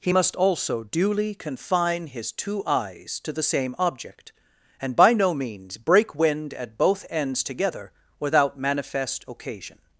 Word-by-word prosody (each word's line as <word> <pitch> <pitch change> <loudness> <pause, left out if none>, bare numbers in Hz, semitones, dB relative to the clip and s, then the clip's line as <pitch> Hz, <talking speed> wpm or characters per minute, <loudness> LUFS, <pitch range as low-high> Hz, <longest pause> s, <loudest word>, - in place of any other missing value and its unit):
He 180 - +1
must 185 0 +4
also 180 -11 +1
duly 205 - 0
confine 170 +1 -2
his 120 -5 -6
two 200 -1 -4
eyes 105 - -2
to 155 - -6
the 155 - -4
same 130 -3 +1
object, 175 -9 -3 0.5
and 130 -2 -4
by 235 - +9
no 190 -4 +3
means 110 - -7
break 185 - +4
wind 155 -1 0
at 120 -3 -9
both 195 +1 +2
ends 140 -5 -1
together - - -4 0.3
without 140 -2 +3
manifest 135 -1 -2
occasion. - - -11
150 Hz, 150 wpm, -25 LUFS, 130-180 Hz, 0.5 s, by